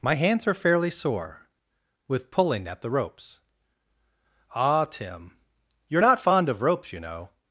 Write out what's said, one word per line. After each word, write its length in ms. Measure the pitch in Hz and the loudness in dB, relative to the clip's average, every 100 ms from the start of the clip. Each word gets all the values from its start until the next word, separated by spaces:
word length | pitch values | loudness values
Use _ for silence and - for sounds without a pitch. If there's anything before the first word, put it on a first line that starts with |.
My 140 | 123 | -2
hands 320 | 147 175 226 220 | 0 2 2 -2
are 60 | |
fairly 360 | 180 175 175 170 | 0 2 4 2
sore, 580 | - 147 104 80 - _ _ _ _ _ _ - | -2 -2 -2 -6 -14 _ _ _ _ _ _ -6
with 240 | 131 - | -6 -2
pulling 360 | - 180 110 87 | 0 2 0 -6
at 140 | 92 | -10
the 80 | 117 | -4
ropes." 500 | 135 92 _ - - _ _ _ _ _ _ _ _ _ _ _ | -4 -4 _ -20 -20 _ _ _ _ _ _ _ _ _ _ _
"Ah, 300 | 117 135 156 | -2 2 2
Tim, 520 | 151 - 98 87 87 _ _ _ _ _ _ | 0 -6 -12 -12 -18 _ _ _ _ _ _
you're 140 | 160 | 2
not 200 | 226 254 | 4 4
fond 320 | - 185 160 | 4 4 2
of 120 | 104 | 0
ropes, 320 | 131 175 - | 0 0 -4
you 60 | 85 | -12
know. 320 | 82 82 90 _ _ | -10 -12 -14 _ _